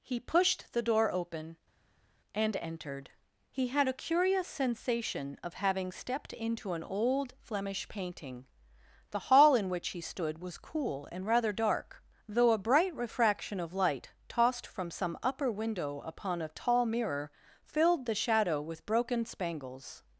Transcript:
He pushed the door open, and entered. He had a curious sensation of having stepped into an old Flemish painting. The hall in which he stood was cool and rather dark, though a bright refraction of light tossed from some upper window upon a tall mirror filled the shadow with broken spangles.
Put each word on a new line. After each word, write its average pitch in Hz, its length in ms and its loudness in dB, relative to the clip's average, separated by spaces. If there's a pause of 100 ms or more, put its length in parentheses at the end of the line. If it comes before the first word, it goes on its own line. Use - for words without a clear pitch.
He 240 160 -4
pushed - 540 0
the 240 80 0
door 220 300 2
open, 165 460 -4 (760)
and 214 220 0
entered. 151 540 -6 (420)
He 254 160 0
had 262 220 2
a 254 120 -6
curious 370 460 2
sensation 233 960 -2
of 170 120 -6
having 190 360 0
stepped - 400 -6
into 226 400 -4
an 165 120 -4
old 254 560 0
Flemish 196 500 -6
painting. 151 580 -8 (640)
The - 160 -6
hall 285 280 10
in 196 140 2
which 180 200 -2
he 170 120 -6
stood 160 400 -4
was 180 160 -8
cool 165 540 -4
and 185 140 -6
rather 226 260 2
dark, 202 500 -2 (260)
though 233 260 4
a 208 100 0
bright 311 320 4
refraction 220 640 0
of 170 140 -4
light 180 380 0 (180)
tossed 240 360 2
from 170 260 -6
some 170 300 -2
upper 269 300 0
window 190 500 -2
upon 175 400 -4
a 156 80 -2
tall 240 360 2
mirror 196 460 -2 (340)
filled 302 400 2
the 220 100 0
shadow 202 460 2
with 160 240 -8
broken 233 400 0
spangles. 139 800 -8 (160)